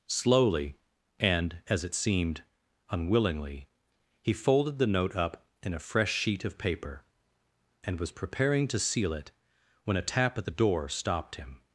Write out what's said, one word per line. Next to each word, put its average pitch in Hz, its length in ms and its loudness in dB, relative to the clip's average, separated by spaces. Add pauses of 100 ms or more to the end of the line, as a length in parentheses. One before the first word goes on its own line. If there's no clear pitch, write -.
Slowly, 104 680 4 (440)
and, 87 380 2 (100)
as 90 160 0
it 87 120 -6
seemed, 87 480 0 (460)
unwillingly, 85 800 0 (520)
he 113 120 0
folded 143 440 2
the 131 100 2
note 92 280 2
up 85 300 -2 (180)
in 90 100 -4
a 82 60 -4
fresh - 320 0
sheet - 320 -2
of 104 140 -6
paper, 76 480 -4 (800)
and 90 160 -4
was 82 120 -4
preparing 143 560 0
to 117 120 -2
seal 95 340 0
it 76 180 -8 (540)
when 98 120 0
a 90 40 0
tap 127 360 0
at 98 80 -6
the - 60 -6
door 85 400 0
stopped - 480 -4
him. 65 240 -14 (160)